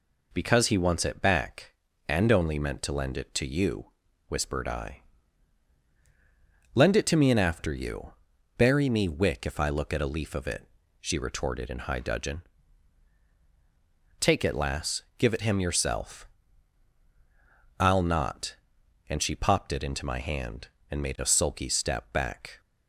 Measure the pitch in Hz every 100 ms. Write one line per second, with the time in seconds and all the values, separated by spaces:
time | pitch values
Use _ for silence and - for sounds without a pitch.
0 | _ _ _ - - 120 117 101 87 85
1 | - - 98 85 - - - _ _ _
2 | - 76 113 104 80 73 71 67 - 71
3 | 67 67 - - 73 76 95 52 - _
4 | _ _ _ 73 - 67 64 60 53 -
5 | _ _ _ _ _ _ _ _ _ _
6 | _ _ _ _ _ _ _ 113 165 202
7 | - 160 139 113 87 80 82 67 62 52
8 | - - _ _ _ - 120 143 139 110
9 | 95 73 95 69 82 - 73 73 73 76
10 | 71 78 71 73 69 50 - _ _ _
11 | - 76 64 - 69 62 62 62 - 64
12 | 62 57 - 71 - _ _ _ _ _
13 | _ _ _ _ _ _ _ _ _ _
14 | _ _ - 160 87 64 71 71 - -
15 | _ _ 120 107 110 98 87 - 69 57
16 | - - - _ _ _ _ _ _ _
17 | _ _ _ _ _ _ _ _ 95 95
18 | 87 82 58 - - - _ _ _ _
19 | _ 76 - - - 95 - 71 71 69
20 | 71 64 - 71 60 57 - _ _ 71
21 | 69 65 - - 78 - 64 - - 58
22 | - - 64 - - - _ _